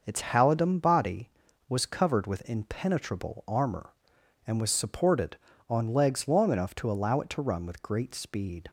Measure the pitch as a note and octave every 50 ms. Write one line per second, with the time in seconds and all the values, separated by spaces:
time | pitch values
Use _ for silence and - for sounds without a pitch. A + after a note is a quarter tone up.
0 | _ - G#2 - - - - A#2+ B2 C#3+ D#3 D#3 E3+ F3+ F#3 F3 D#3 E3+ F3 D#3+
1 | A2+ F#2 F#2 A2 A#2+ _ _ _ _ _ _ _ _ _ B2+ B2+ - - - -
2 | F#3 E3+ C3+ G#2 F#2 G2+ G2 - - - A#2 A2 G#2 _ - - - F#3+ F#3+ D3+
3 | - - G2+ F2+ - E2 - - _ - G#2+ B2 C#3 B2+ F#2 E2 - - _ _
4 | _ _ _ _ _ _ _ _ _ - A2 A2+ A2+ G#2+ - - - G#2+ - -
5 | E3+ F3+ F3 B2+ F2 - - - _ - - _ _ - A#2+ A#2 A#2 A2+ A#2 C#3
6 | C#3+ C#3 C3 - - - D3+ F#3+ A3+ G3+ B2+ F#2 F2+ - - - - A#2 G#2 G2
7 | G2+ G#2+ B2+ D3 - - - - C#3+ B2+ F#2+ E2+ F2 F2 F2 - - - G#2 A2
8 | B2+ - - - - - - G2+ G2 F#2+ F2 E2+ - -